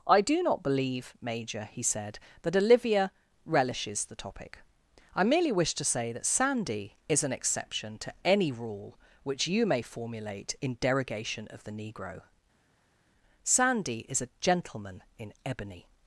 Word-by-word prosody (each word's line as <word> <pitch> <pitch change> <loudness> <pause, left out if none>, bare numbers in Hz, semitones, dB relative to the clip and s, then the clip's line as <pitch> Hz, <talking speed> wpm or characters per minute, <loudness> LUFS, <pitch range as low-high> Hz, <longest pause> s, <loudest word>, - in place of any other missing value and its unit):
"I 195 - +9
do 305 - +2
not 315 -3 +1
believe, 130 -2 -1
major," 115 -2 -6
he 115 +3 -11
said, 105 -1 0 0.2
"that 170 +2 -2
Olivia 210 -2 +5 0.3
relishes 120 -8 0
the - - -18
topic. - - -14 0.6
I 180 - +3
merely 310 - +4
wish 175 -8 +2
to 150 - -3
say 120 -4 +1
that 120 - -9
Sandy 220 - +1
is - - +4
an - - -2
exception 110 -1 -2
to - - -9
any 185 -3 +4
rule 110 -4 -10 0.2
which 135 -1 -1
you 215 +8 +2
may 120 - +1
formulate 110 -4 -8
in 125 -4 -5
derogation 120 -5 -1
of - - -18
the 110 0 -11
negro. - - -12 1.2
Sandy 220 - +3
is 135 0 +1
a 125 - -7
gentleman 110 - -1 0.2
in 105 -3 -13
ebony!" 105 -9 -9
125 Hz, 150 wpm, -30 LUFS, -, 1.2 s, I